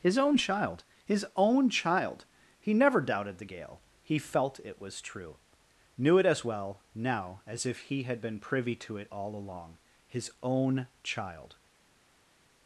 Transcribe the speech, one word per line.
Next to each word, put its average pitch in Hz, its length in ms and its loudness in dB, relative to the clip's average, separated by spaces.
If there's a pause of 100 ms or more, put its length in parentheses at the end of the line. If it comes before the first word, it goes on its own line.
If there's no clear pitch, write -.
His 180 160 4
own 285 180 6
child, 196 480 0 (220)
his 202 200 0 (100)
own 240 340 6
child! 165 560 0 (340)
He 208 140 0
never 247 280 6
doubted 101 360 -2
the 104 80 -12
gale; 92 400 -14 (200)
he 156 160 0
felt 139 420 0
it - 200 -14
was 98 220 -12
true; 87 340 -14 (640)
knew 151 200 6
it 185 80 6
as 160 180 2
well, 101 380 -4 (120)
now, 110 520 -4
as 113 200 -6
if 123 140 -4
he 139 240 -4
had 120 160 -6
been 110 200 -6
privy 120 360 -2
to 110 200 -10
it 101 140 -10
all 104 240 -8
along. 90 440 -12 (300)
His - 220 -6 (120)
own 131 440 0 (160)
child! 87 540 -10 (1080)